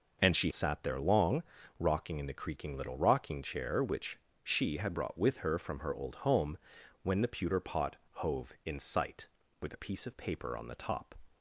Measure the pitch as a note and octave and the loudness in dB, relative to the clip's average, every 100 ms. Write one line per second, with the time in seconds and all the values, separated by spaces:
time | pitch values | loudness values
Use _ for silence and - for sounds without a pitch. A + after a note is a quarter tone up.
0 | _ _ F#2 E2 E2 - D#2 D2+ - C2 | _ _ 6 6 2 2 0 0 -2 0
1 | D#2 G#2+ F2+ C#3+ - - - - E2+ D2+ | 4 6 6 2 -4 -20 -20 0 2 2
2 | - D#2 C#2+ C2+ - D2+ D2+ C2+ C2 B1+ | 0 -4 -4 -6 -6 -6 -6 -6 -6 2
3 | F#2 C3+ - C#2 C2+ C#2+ B1 F2 C#3 - | 4 4 0 -6 -4 -4 -2 0 0 -2
4 | - - _ _ - - G#2 D2 G2+ E2+ | -4 -10 _ _ -2 0 2 0 -2 -2
5 | B1+ - A2 - E2 E2 - C#2+ D2 C#2 | -4 2 2 2 0 0 -2 -4 -4 -2
6 | C#2 - C#3 B2 D2 D#2 - - - _ | -4 -2 4 4 2 -4 -12 -20 -20 _
7 | F2+ F#2+ A#2+ - F2 F#2 - E2 C#2 - | 0 2 0 0 0 0 0 -2 -2 -4
8 | _ - - C3+ A#2+ - - D2 - G2 | _ -4 -2 -2 -6 -10 -8 -4 0 0
9 | D2 - - _ _ _ - - - F#2+ | -2 -6 -18 _ _ _ -10 -8 -6 -6
10 | B2+ - - E2 B1 A#1 A#1 A#1+ - - | -6 -6 -4 -4 -4 -6 -8 -8 -4 -4
11 | - - - _ | -6 -18 -18 _